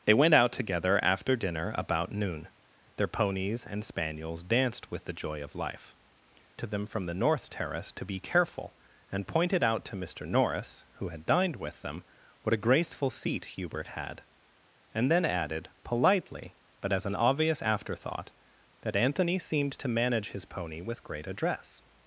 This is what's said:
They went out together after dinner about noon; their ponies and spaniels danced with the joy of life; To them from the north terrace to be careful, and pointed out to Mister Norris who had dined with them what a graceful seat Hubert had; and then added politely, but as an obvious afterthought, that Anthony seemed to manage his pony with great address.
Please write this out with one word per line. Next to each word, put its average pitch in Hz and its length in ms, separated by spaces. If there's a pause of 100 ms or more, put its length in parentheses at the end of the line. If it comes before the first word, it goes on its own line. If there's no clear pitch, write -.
They 107 80
went 151 200
out 123 180
together 95 520
after 98 320
dinner 90 420
about 85 340
noon; 95 360 (480)
their 101 120
ponies 98 600
and 104 180
spaniels 80 560
danced 117 480
with 87 160
the 87 80
joy 76 300
of 69 100
life; - 420 (640)
To 113 80
them 101 180
from 101 200
the 85 100
north 131 340
terrace 78 440
to - 120
be 95 160
careful, - 560 (340)
and 98 160
pointed 170 360
out 113 240
to 101 100
Mister 90 300
Norris 95 580 (120)
who 95 120
had 80 160
dined 165 320
with 78 240
them 76 240 (380)
what 110 100
a 104 100
graceful 135 460
seat - 480
Hubert 78 300
had; - 360 (680)
and 120 180
then 175 140
added 82 460 (120)
politely, 151 720 (280)
but 98 100
as 95 140
an 98 80
obvious 139 480
afterthought, - 720 (480)
that 107 160
Anthony 170 420
seemed 143 400
to - 80
manage 117 440
his 98 140
pony 82 360
with 113 240
great 78 240
address. - 540 (240)